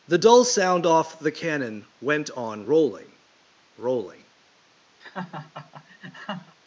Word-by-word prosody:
The 175 +4 +2
dull 235 +7 +7
sound 185 -7 +1
off 160 -1 +1
the 155 +1 -3
cannon 145 -10 -6
went 150 0 -2
on 110 -4 -10
rolling, 155 +8 -1 0.6
rolling. 125 +1 -7
155 Hz, 90 wpm, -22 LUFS, 130-175 Hz, 0.6 s, dull